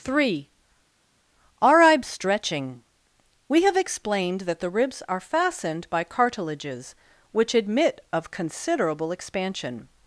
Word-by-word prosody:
Three, 255 - 0 1.1
R 330 - +8
I 320 -1 +10
B - - -6
STRETCHING. 160 - -3 0.6
We 320 +6 +4
have 395 -1 +4
explained 200 - -1
that 170 -3 -4
the 180 -1 -5
ribs 255 +6 -1
are 185 0 -3
fastened 185 - -2
by 170 -1 -1
cartilages, 155 - -3 0.3
which 225 +2 +1
admit 230 +8 +2
of 165 -1 -4
considerable 165 - -3
expansion. 185 - -7
190 Hz, 120 wpm, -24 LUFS, 165-260 Hz, 1.1 s, I